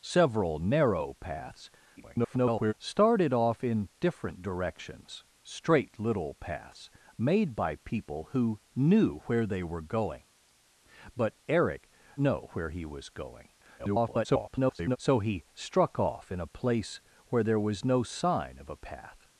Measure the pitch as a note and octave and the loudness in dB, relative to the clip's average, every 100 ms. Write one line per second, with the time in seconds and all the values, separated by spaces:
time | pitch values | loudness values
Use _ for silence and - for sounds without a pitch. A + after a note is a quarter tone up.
0 | - F3 D#3+ A2 F2 D#2 F2+ D3 C3+ F2 | 2 4 6 4 0 0 2 4 4 2
1 | C#2+ C2 - - B2+ - - - _ - | -2 -8 -10 -8 -10 -16 -20 -20 _ -20
2 | - - A#2 B2+ B2 A2+ G#2+ - - - | -8 -2 0 2 2 2 0 -2 -4 4
3 | A3 A#3 D#3+ B2 A#2 A2+ B2 A2 G2 _ | 4 6 4 4 2 0 0 0 -2 _
4 | - - F#2+ F2+ F#2 F2+ F2 - - - | -2 -2 -8 -8 -6 -4 -4 -6 -16 -16
5 | - - _ _ - - - D#3 - - | -16 -20 _ _ -18 -8 2 2 2 -4
6 | G#2+ G2+ D2+ - - D2 - - - - | -2 -2 -4 -8 -10 -10 -10 -20 -20 -20
7 | - - A#2+ G3 F#3+ A2 E2+ D2+ - A2+ | -20 -4 0 2 0 -2 -4 -4 -6 -6
8 | - D2 D#2+ B2+ A#2 G#2+ _ - D3 A3 | -6 -10 -4 0 0 -2 _ 2 6 6
9 | D#3 D2+ - A#2 A2 G2 E2+ E2+ D#2 A2+ | 6 0 -2 0 0 -2 -4 -6 -4 -4
10 | G2 C#2 _ _ _ _ _ _ _ - | -2 -6 _ _ _ _ _ _ _ -20
11 | - - A2 _ - D#3+ A#2+ C#2 _ _ | -16 -4 -4 _ -2 2 2 -2 _ _
12 | - - C#3 E2+ - F#2+ D#2+ E2+ D#2+ C#2+ | -16 0 0 0 -4 -6 -4 -6 -8 -10
13 | - - C2 - - _ - - G2+ G#2 | -12 -12 -12 -12 -20 _ -20 -10 -2 0
14 | A#2 A#2+ A2 - G#2+ - C3 - - B2+ | 2 0 2 0 0 0 0 0 -2 0
15 | - B2+ G#2 F#2 - - - F#3+ E3 - | 2 2 2 -4 -8 -16 -2 0 0 0
16 | F#2 B1 - F2+ E2+ - B2 A2+ G2+ - | -2 -2 -10 -8 -8 -4 -2 -2 -4 -14
17 | _ - _ A#2+ G#2+ A2 G#2+ G2+ B2+ B2+ | _ -20 _ 0 2 2 0 -2 2 2
18 | A2+ - F3 D3 C2 C2 C#2+ D2+ - C2+ | 0 -2 0 0 -4 -12 -14 -14 -12 -14
19 | - - _ | -16 -20 _